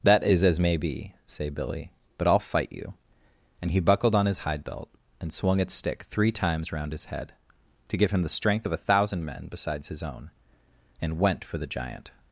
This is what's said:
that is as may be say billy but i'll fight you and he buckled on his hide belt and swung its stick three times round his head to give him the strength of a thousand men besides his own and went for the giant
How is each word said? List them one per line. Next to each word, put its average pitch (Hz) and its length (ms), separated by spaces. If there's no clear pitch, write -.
that 104 200
is 92 200
as 85 160
may 87 180
be 73 360
say - 240
billy 76 420
but 85 100
i'll 92 120
fight - 320
you - 240
and 85 100
he 92 80
buckled 101 360
on 101 100
his 101 140
hide 73 240
belt - 260
and 82 120
swung 95 280
its 92 140
stick - 360
three 110 220
times 82 400
round 76 200
his 76 140
head - 280
to - 100
give 95 140
him 95 120
the 80 60
strength 107 380
of 95 60
a 82 60
thousand 101 480
men 78 240
besides 76 400
his 78 140
own 71 280
and 80 180
went 92 240
for - 140
the 73 80
giant 62 460